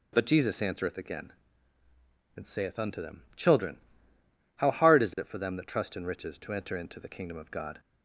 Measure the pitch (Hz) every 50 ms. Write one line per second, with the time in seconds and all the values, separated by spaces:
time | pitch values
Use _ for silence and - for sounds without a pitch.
0 | _ _ - 120 113 - 151 160 135 110 92 - 110 95 87 - 95 87 - 95
1 | 92 - 90 76 - - - _ _ _ _ _ _ _ _ _ _ _ _ _
2 | _ _ _ _ _ _ _ 104 98 - - 107 98 90 - - 110 104 92 -
3 | 85 76 78 - - _ _ - - 180 156 117 95 82 71 - _ _ _ _
4 | _ _ _ _ _ _ _ _ _ _ _ - 147 143 - - 165 165 160 139
5 | 117 92 - - - - - 98 95 92 92 90 - - - 113 101 - - 98
6 | 87 90 90 - - 82 76 - - - 104 101 - - 101 87 85 82 - -
7 | - - - - 95 85 82 80 78 _ - 85 78 76 76 - _ _ _ _